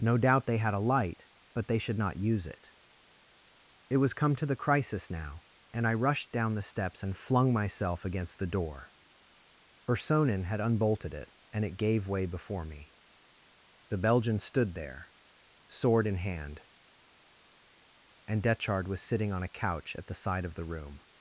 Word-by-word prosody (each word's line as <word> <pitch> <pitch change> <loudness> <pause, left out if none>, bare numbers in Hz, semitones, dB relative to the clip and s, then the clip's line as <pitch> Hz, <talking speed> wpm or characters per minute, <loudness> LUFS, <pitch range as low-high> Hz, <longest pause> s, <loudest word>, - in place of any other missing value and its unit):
No 115 +2 +5
doubt 130 +2 +5
they 115 -1 +2
had 110 -1 +1
a 100 - 0
light, 115 -4 +1 0.3
but - - -3
they 115 - +2
should 110 0 -2
not 100 -6 -1
use 105 -2 0
it. - - -15 1.2
It 135 - +3
was 135 -1 +4
come 150 -1 +3
to 155 - -2
the 140 - +1
crisis 135 -10 +1
now, 80 -2 -8 0.3
and 115 0 -1
I 115 - +4
rushed 135 +6 +1
down 110 -2 0
the 105 - -3
steps 95 -2 -4
and 95 -1 -3
flung 125 +4 +4
myself 100 -5 0
against 90 -2 -5
the 95 - -2
door. 80 -7 -5 0.9
Bersonin 125 -5 +3
had 105 +4 -3
unbolted 110 -1 +1
it - - -11 0.2
and 105 0 0
it 95 - -7
gave 110 -1 +1
way 95 -1 0
before 90 +1 -6
me. 75 -1 -14 0.9
The 105 - -2
Belgian 115 +2 +4
stood 110 -1 +1
there 75 -7 -10 0.6
sword 115 -3 +4
in 100 -2 0
hand, 80 -5 -6 1.6
and 110 0 -1
Detchard 100 -5 +1
was 95 -2 -3
sitting 110 -2 0
on 90 -1 -3
a - - -5
couch - - -4
at - - -12
the - - -5
side 90 0 -1
of 85 -2 -7
the 85 - -6
room. 75 -4 -10
105 Hz, 175 wpm, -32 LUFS, 90-115 Hz, 1.6 s, No